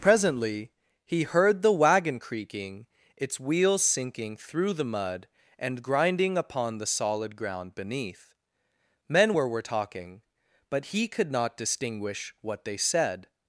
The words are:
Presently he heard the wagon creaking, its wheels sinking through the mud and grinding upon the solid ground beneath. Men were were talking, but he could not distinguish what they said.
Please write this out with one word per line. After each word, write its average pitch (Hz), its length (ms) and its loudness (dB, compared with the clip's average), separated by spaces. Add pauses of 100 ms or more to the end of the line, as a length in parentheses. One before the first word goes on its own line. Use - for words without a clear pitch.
Presently 123 680 2 (340)
he 170 180 -2
heard 185 380 4
the 214 100 6
wagon 160 480 4
creaking, 101 720 -8 (300)
its - 220 -6
wheels 180 440 2
sinking 117 540 -2
through 185 360 -2
the 151 120 -2
mud 95 420 -4 (320)
and 127 240 -6
grinding 180 540 2
upon 117 420 -2
the 107 80 -6
solid 107 480 -2
ground 92 400 -8
beneath. 101 600 -8 (760)
Men 196 260 4
were 143 160 2
were 113 140 -2
talking, 98 580 -6 (480)
but 139 180 -4
he 220 220 -2
could 190 240 -2
not 120 260 -2
distinguish 107 840 -6
what 107 240 -8
they 104 120 -6
said. 98 520 -2 (200)